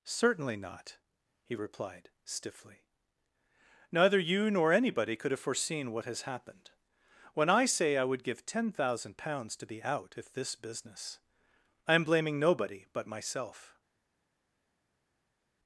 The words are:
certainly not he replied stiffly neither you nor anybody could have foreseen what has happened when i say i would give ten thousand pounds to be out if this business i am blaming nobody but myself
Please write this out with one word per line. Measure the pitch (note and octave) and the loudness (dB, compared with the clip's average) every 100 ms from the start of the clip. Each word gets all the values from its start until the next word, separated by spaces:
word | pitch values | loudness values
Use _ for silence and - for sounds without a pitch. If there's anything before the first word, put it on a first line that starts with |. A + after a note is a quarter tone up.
certainly | - - A#3 F#3+ C#3 G#2+ | -8 0 2 2 -4 -6
not | F#2 F2 - - _ _ _ _ | -8 -12 -18 -20 _ _ _ _
he | _ | _
replied | A2+ G#2 - G2+ F2+ - _ | -6 -6 -8 -10 -10 -20 _
stiffly | - - A2 - A2 G2+ _ _ _ _ _ _ _ _ _ - _ | -12 -10 -10 -14 -20 -20 _ _ _ _ _ _ _ _ _ -20 _
neither | E3 F#3+ G3 | 4 6 6
you | E3 G3 G#3+ | 2 2 2
nor | G3 D#3+ | 4 6
anybody | F#3 B3 - G#2+ A2+ | 4 4 0 0 -2
could | C#3 | -2
have | C3 | -2
foreseen | - B2 - D#3 B2+ | -2 -2 -2 -4 -6
what | A2 | -6
has | A#2 A2 | -6 -8
happened | - B2 - G2 - _ _ _ _ - - | -8 -10 -12 -20 -20 _ _ _ _ -20 -8
when | - D#3 | 0 4
i | G#3+ | 6
say | B3+ - D#3+ C#3 | 4 2 2 4
i | |
would | C3 C3 | 2 0
give | B2+ A#2 | -2 -6
ten | - A3+ A3+ | -6 -4 -4
thousand | - C3 A#2 G#2+ F#2+ | 0 0 -2 -6 -10
pounds | D#3 C#3+ A2 - | -6 -6 -8 -12
to | G#2+ | -12
be | A2 | -8
out | A#2+ C#3 - - | -4 -4 -6 -14
if | - | -10
this | - B2+ | -8 -6
business | - A2+ A2+ A#2 G2+ - - _ _ _ _ _ _ - | -8 -10 -12 -14 -14 -14 -16 _ _ _ _ _ _ 2
i | |
am | E3 | 4
blaming | D#3 E3 D#3 D3 | 6 2 4 2
nobody | D#3 D#3 G2 G2 - | 4 4 0 -6 -8
but | B2 G#2+ | -8 -8
myself | G#2+ - C#3 A2 - - _ _ _ _ _ _ _ _ _ _ _ _ _ _ _ _ _ _ _ | -10 -8 -8 -8 -14 -20 _ _ _ _ _ _ _ _ _ _ _ _ _ _ _ _ _ _ _